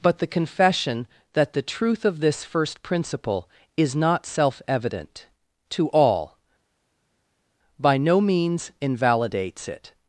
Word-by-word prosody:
But 175 -1 +4
the 170 - -2
confession 165 -7 +1 0.3
that 150 -2 +2
the 140 - 0
truth 230 +8 -2
of 180 -8 +1
this 155 -2 +1
first 160 -2 -3
principle 130 - -4 0.3
is 150 -4 +2
not 160 +3 +2
self 140 -4 0
evident 125 -2 -4 0.4
to - - 0
all, - - +3 1.4
by 140 -2 +4
no 170 +7 +4
means 170 -4 0
invalidates 120 -8 0
it. - - -12
155 Hz, 125 wpm, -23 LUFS, 130-170 Hz, 1.4 s, But